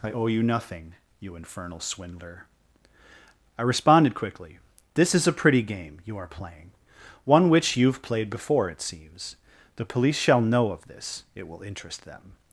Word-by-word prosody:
"I 110 0 -7
owe 115 0 -4
you 115 0 -1
nothing, 110 -8 -4 0.2
you 95 -3 -15
infernal 85 0 -15
swindler!" 90 -1 -11 1.1
I 115 - -6
responded 145 +4 +4
quickly. - - -11 0.3
"This 170 +4 +3
is 180 -2 +2
a 170 - +3
pretty 155 -6 +3
game 90 -9 -12
you 110 -2 -11
are 90 -2 -12
playing 85 -2 -18 0.5
one 155 +6 +5
which 165 0 +3
you've 130 +1 +1
played 110 -3 -5
before, 120 -1 -2
it 80 - -16
seems! 85 +1 -11 0.4
The - - -8
police 135 +4 -1
shall - - +4
know 115 -1 +1
of 85 -4 -14
this. - - -12
It 95 -3 -15
will 85 +3 -17
interest 100 -1 -13
them." - - -22
110 Hz, 170 wpm, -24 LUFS, 90-125 Hz, 1.1 s, one